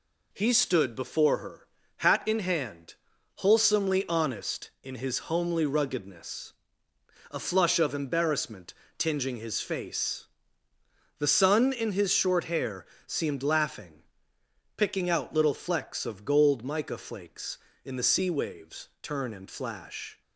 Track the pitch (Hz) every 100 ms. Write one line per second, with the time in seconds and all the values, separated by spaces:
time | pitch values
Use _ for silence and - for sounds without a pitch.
0 | _ _ _ - 220 233 - 170 131 113
1 | 127 - 151 120 101 85 _ _ _ _
2 | 170 202 - 220 185 170 120 85 82 -
3 | _ _ _ - 190 220 - 208 196 190
4 | 190 165 151 107 - - - _ 135 131
5 | 131 120 - 170 175 165 147 147 139 117
6 | 95 87 - - - _ _ _ _ _
7 | _ _ - 143 - 185 170 - 147 139
8 | 139 165 165 143 - 98 87 - _ _
9 | 160 151 127 120 113 - - 151 98 -
10 | - - - _ _ _ _ _ _ _
11 | _ _ 147 - 190 214 262 247 226 190
12 | 202 - 185 180 160 165 120 95 - -
13 | - - 156 139 139 156 151 - 90 78
14 | _ _ _ _ _ _ _ - 202 190
15 | 180 165 120 156 151 135 - 165 123 -
16 | 123 101 104 147 147 131 123 156 143 113
17 | - 110 87 - - - _ _ 131 127
18 | 120 - 185 151 110 87 80 - - _
19 | - 143 127 101 95 - 123 104 73 -
20 | - - _